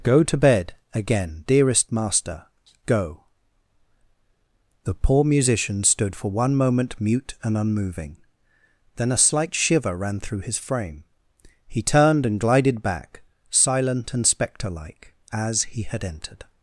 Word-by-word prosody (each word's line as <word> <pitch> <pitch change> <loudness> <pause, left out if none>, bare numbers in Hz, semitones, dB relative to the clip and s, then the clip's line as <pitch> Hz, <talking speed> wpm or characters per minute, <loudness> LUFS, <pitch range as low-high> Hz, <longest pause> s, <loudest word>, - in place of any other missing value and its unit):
Go, 135 +6 +5
to 160 - -2
bed 120 - +3 0.2
again, 95 -8 -4
dearest 130 -6 +4
master, 110 -4 -2 0.4
go!" - - -2 1.6
The 95 - -4
poor 135 +9 +2
musician 125 -8 +1
stood 100 -2 +3
for 105 - -7
one 125 +7 0
moment 125 -3 0
mute 120 +6 -2
and 110 -2 -2
unmoving, 95 -7 -5 0.8
then 120 +1 -2
a 130 - -1
slight 155 +7 +4
shiver 120 - +1
ran 100 +1 -6
through 105 -4 -8
his 105 +2 -4
frame; 90 - -7 0.6
he 115 - -6
turned 150 +2 +4
and 105 -3 -1
glided 130 0 +2
back, - - -7 0.3
silent 130 -2 +2
and 120 -2 -3
spectre - - +1
like, 80 -2 -16 0.2
as 110 -1 -1
he 115 - -9
had 110 +2 -9
entered. 80 -4 -12
115 Hz, 135 wpm, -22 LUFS, 100-130 Hz, 1.6 s, Go